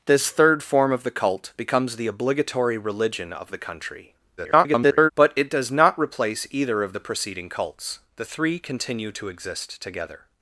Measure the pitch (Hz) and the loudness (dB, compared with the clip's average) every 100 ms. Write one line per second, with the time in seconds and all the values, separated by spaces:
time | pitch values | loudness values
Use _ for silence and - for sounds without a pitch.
0 | - 143 - - 156 151 - 139 135 127 | 6 4 4 4 6 4 2 2 4 2
1 | 123 - 101 95 - - 120 131 127 113 | -2 -2 -2 -2 -8 -10 0 0 0 -4
2 | 113 104 123 139 143 127 120 113 104 104 | -8 -2 -2 0 -2 0 -2 -2 -6 -2
3 | 110 107 85 80 - 98 - 82 - - | -2 -2 -10 -12 -12 -12 -12 -10 -12 -14
4 | - _ _ - 85 156 160 123 139 151 | -20 _ _ -12 2 4 4 4 4 6
5 | 156 - 147 - 139 147 123 139 170 180 | 4 6 4 4 0 -2 -2 4 4 4
6 | 147 - 110 107 - 139 131 107 101 98 | -4 -2 -4 -4 -6 -4 -2 0 -2 -6
7 | - 110 104 92 87 - 101 - - - | -8 -6 -6 -8 -10 -6 -6 -8 -14 -14
8 | _ - 113 - 160 175 - 123 - 117 | _ -12 -12 -4 -2 -4 -8 -8 -6 -6
9 | 107 101 101 87 95 82 - - 101 90 | -6 -8 -12 -10 -10 -10 -12 -12 -10 -8
10 | 82 - _ _ | -10 -12 _ _